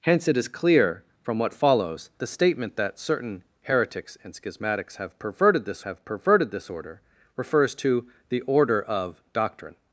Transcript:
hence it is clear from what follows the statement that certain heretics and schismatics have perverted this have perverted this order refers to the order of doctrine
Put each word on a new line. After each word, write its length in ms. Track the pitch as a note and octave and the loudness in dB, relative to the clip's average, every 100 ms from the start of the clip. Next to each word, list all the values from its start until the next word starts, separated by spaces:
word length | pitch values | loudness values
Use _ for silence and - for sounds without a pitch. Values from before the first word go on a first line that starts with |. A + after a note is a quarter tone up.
hence 260 | - E3+ E3+ | 4 2 4
it 80 | |
is 120 | B2+ A#2 | 0 -2
clear 560 | - E3+ D#3+ F#2+ E2 _ _ | -2 4 6 4 0 _ _
from 160 | - A2+ | -6 -2
what 160 | A2+ | -4
follows 560 | - D3 B2 F2 D#2+ - _ | 2 2 4 0 -8 -14 _
the 80 | B2 | -12
statement 480 | - F3+ C#3+ A#2 - | 0 0 0 -6 -4
that 220 | G2+ - | -6 -6
certain 460 | - D3+ A#2+ F#2+ _ _ | -6 -4 -4 -10 _ _
heretics 560 | - C3 G#2+ F#2 - - | -2 0 0 -6 -12 -18
and 80 | F#2+ | -18
schismatics 640 | - G2 - G#2+ G#2 - - | -12 -12 -6 -4 -4 -6 -10
have 220 | F#2+ _ | -12 _
perverted 460 | G#2+ - G3+ F3 | -10 2 4 4
this 200 | G2+ F#2 | -4 -10
have 220 | G2 F2 | -10 -12
perverted 460 | - G#2 F3+ G3+ B2+ | -10 -4 2 2 2
this 200 | F#2 - | -6 -10
order 320 | E2+ D2+ E2 _ _ _ - | -12 -12 -18 _ _ _ -10
refers 400 | B2 D3+ C3 - | 0 2 2 0
to 320 | C#3 B2 A#2+ _ _ | 0 0 -2 _ _
the 100 | B2 | -6
order 400 | B2+ C#3 C3 G#2+ | 0 2 2 0
of 400 | G#2+ G#2 F2+ E2 _ | 0 -4 -4 -10 _
doctrine 420 | A2+ A2 - D#2+ D#2+ _ | -2 -2 -4 -20 -20 _